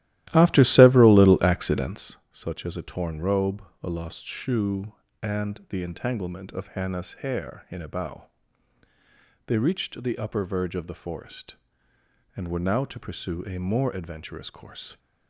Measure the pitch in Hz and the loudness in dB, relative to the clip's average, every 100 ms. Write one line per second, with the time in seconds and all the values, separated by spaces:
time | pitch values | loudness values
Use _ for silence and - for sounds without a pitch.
0 | _ _ - 165 170 - 127 - 127 127 | _ _ 0 4 6 6 6 10 10 10
1 | 113 101 95 92 90 87 - 73 67 104 | 10 10 8 8 4 0 -2 -2 -4 -8
2 | - - _ - - 80 87 87 - - | -12 -14 _ -12 -10 -8 -10 -10 -10 -8
3 | 85 78 90 101 98 101 - _ - 85 | -6 -4 -2 -2 -2 -6 -16 _ -8 -6
4 | 82 - - - - 120 101 98 104 _ | -8 -12 -14 -10 -4 -2 -2 -4 -8 _
5 | _ _ 107 104 104 101 - 95 87 85 | _ _ -6 -6 -6 -10 -8 -6 -6 -6
6 | 123 117 90 90 95 - - 95 95 92 | -6 -6 -6 -10 -10 -12 -10 -8 -6 -6
7 | 90 - 135 120 65 - _ 87 78 92 | -10 -10 -8 -8 -8 -16 _ -14 -10 -8
8 | 80 - - _ _ _ _ _ _ _ | -8 -12 -20 _ _ _ _ _ _ _
9 | _ _ _ _ - 113 131 190 - - | _ _ _ _ -4 -2 0 -2 -8 -8
10 | 123 117 107 104 92 92 90 92 82 82 | -8 -6 -6 -6 -4 -4 -4 -6 -10 -12
11 | 87 78 - - - - _ _ _ _ | -10 -12 -12 -18 -20 -20 _ _ _ _
12 | _ _ _ - 87 85 90 113 135 - | _ _ _ -10 -6 -4 -2 -2 -4 -10
13 | - 87 - 85 - 92 92 117 135 95 | -14 -10 -8 -8 -8 -8 -4 -2 -2 -6
14 | 85 80 - 82 - - - - - - | -12 -14 -14 -14 -16 -18 -20 -18 -18 -20
15 | _ _ | _ _